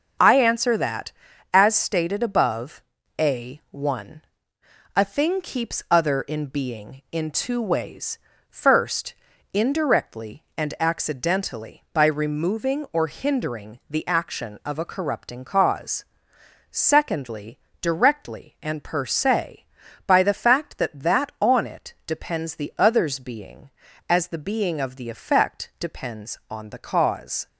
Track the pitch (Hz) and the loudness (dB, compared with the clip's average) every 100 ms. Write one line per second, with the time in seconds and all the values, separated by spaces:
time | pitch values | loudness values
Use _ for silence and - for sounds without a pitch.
0 | _ _ 185 269 233 233 247 220 127 110 | _ _ 6 8 4 2 0 0 0 -4
1 | - _ - - _ 185 214 220 - 190 | -10 _ -20 -20 _ 6 6 2 0 0
2 | 170 202 220 190 127 113 135 - _ _ | 0 -2 0 2 2 0 -8 -14 _ _
3 | _ - 151 127 120 143 _ 143 143 120 | _ 0 0 0 -6 -14 _ -4 -2 -4
4 | 101 156 _ _ _ _ _ _ _ 190 | -8 -18 _ _ _ _ _ _ _ 0
5 | 196 - 311 381 - 247 233 - - 175 | 0 2 0 0 -4 -6 -4 -8 2 2
6 | 156 135 - 151 143 143 127 113 107 135 | 4 -2 -2 -4 -4 -4 -4 -8 -12 -18
7 | _ 165 156 - - 240 214 143 - - | _ -6 -4 -4 -2 -4 0 0 -2 -10
8 | - - _ _ _ - 277 220 101 - | -10 -10 _ _ _ 0 4 4 2 -6
9 | - _ _ _ _ 202 240 294 302 185 | -8 _ _ _ _ 0 0 0 2 2
10 | - 117 113 - _ - 151 - 165 165 | 2 -10 -10 -12 _ -6 -6 0 -2 0
11 | - 135 165 190 190 117 110 - _ 160 | -4 -2 0 0 -2 -8 -10 -16 _ 2
12 | 156 147 151 147 170 220 262 277 302 170 | 4 4 -2 0 0 0 -2 -2 -2 0
13 | 156 - 285 277 160 117 104 113 _ 156 | -2 -2 -2 0 -2 -6 -10 -18 _ -6
14 | - 170 - - 113 104 151 147 170 - | 0 -2 -2 -8 -8 -8 -8 -6 -6 -4
15 | 160 113 - 123 131 196 165 87 - - | -4 -4 -8 -14 -2 2 2 2 -6 -8
16 | - _ _ _ - _ _ - - 294 | -10 _ _ _ -20 _ _ -2 4 4
17 | 285 170 131 110 107 - _ _ 175 165 | 2 -6 -4 -10 -10 -18 _ _ -4 4
18 | 254 294 - 110 - _ - 156 - 156 | 4 4 -10 -12 -12 _ -6 -6 -4 -4
19 | 127 - 269 190 - - _ _ - - | -2 0 2 2 0 -14 _ _ -20 -14
20 | - 185 185 202 240 262 302 - 165 143 | 4 4 4 2 2 2 0 -4 -4 -2
21 | 151 190 294 _ 226 254 127 - - _ | 0 0 -2 _ 2 2 0 -10 -18 _
22 | - 160 - 165 160 - 147 - 202 226 | -8 -8 -4 -4 -4 -6 -8 2 4 4
23 | 160 135 127 113 95 62 139 _ - - | 0 -4 -8 -10 -12 -16 -20 _ -20 -20
24 | - 180 170 160 147 220 190 156 135 131 | 0 0 0 -6 -4 -2 -2 0 -4 -4
25 | 117 113 - 277 - _ - _ 170 - | -8 -8 2 2 2 _ -16 _ -10 -8
26 | 127 110 104 - _ 113 107 120 - 180 | -10 -8 -12 -14 _ -12 -10 -14 -2 2
27 | 135 95 62 - - | 2 0 -6 -8 -8